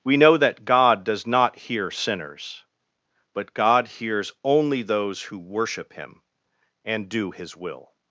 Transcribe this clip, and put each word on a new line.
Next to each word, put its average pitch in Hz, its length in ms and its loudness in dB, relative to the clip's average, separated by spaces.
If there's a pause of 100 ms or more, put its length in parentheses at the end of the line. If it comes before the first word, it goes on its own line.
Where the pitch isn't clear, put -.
We 135 140 2
know 156 200 8
that 131 280 0
God 123 380 4
does 107 240 -4
not 120 300 2
hear 101 340 -6
sinners; 80 720 -8 (720)
but 101 200 -8
God 117 340 2
hears 107 460 -6 (100)
only 143 380 2
those 101 420 -4
who 104 140 -14
worship 95 560 -8
him, - 280 -18 (640)
and 107 240 -6
do 101 240 -4
his 85 240 -16
will. 76 360 -14 (180)